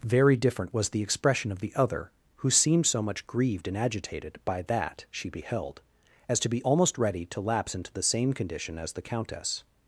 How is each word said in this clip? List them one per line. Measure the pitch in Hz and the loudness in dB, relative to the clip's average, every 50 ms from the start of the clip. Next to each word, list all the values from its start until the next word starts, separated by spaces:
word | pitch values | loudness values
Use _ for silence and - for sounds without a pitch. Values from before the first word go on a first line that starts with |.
Very | - 110 120 127 135 139 135 | 2 4 6 8 8 8 8
different | 113 135 123 - - 92 - - | 6 4 2 2 2 -6 -2 0
was | 113 104 - | -2 -2 0
the | - 107 104 | 0 -2 0
expression | - - - - 139 135 - - 107 | -2 -4 2 2 2 2 2 -2 -4
of | 98 95 | -4 -4
the | - 101 - | -6 -4 2
other, | - 135 113 - - - - _ _ _ _ _ | 2 2 2 0 -6 -6 -10 _ _ _ _ _
who | _ - 131 | _ 0 2
seemed | - - - 156 160 170 156 | 4 4 4 6 4 4 4
so | - - 113 107 | 2 0 0 -2
much | 104 98 - - | -2 -4 -6 -10
grieved | - - 117 131 127 104 87 - | -4 0 2 2 2 0 -2 -4
and | 95 95 | -4 -2
agitated | 104 117 123 110 101 - - 82 76 - 78 - - _ | -2 -2 -2 -2 -4 -6 -6 -8 -8 -10 -10 -14 -6 _
by | - 92 90 90 | -4 -4 -4 -2
that | - 120 113 82 - - - - _ | -2 0 0 0 -4 -6 -12 -20 _
she | - - - 92 | -12 -10 -10 -8
beheld, | - 82 - - - 107 76 69 - - _ _ _ _ _ _ _ _ _ - | -10 -10 -8 -6 -4 -4 -4 -6 -10 -14 _ _ _ _ _ _ _ _ _ -2
as | 120 110 | -2 0
to | - 117 | 0 0
be | 117 120 | -2 0
almost | - 127 139 165 180 - - | 2 2 4 4 4 2 2
ready | - 117 104 92 90 85 | 2 0 0 0 -2 -6
to | - - - | -6 -6 -4
lapse | 98 107 113 107 95 - - | -2 0 0 0 -2 -2 -6
into | 95 85 - _ | -8 -10 -8 _
the | 95 | -2
same | 90 - - 117 123 135 131 | -2 0 0 2 2 0 0
condition | - 110 85 80 82 - - 80 | 0 -4 -6 -4 -8 -8 -8 -8
as | 82 82 78 - | -8 -8 -8 -8
the | 92 | -10
Countess. | - - 120 113 110 - - 82 - - - - - _ _ _ _ | -8 -6 -6 -6 -6 -6 -10 -8 -8 -8 -8 -8 -12 _ _ _ _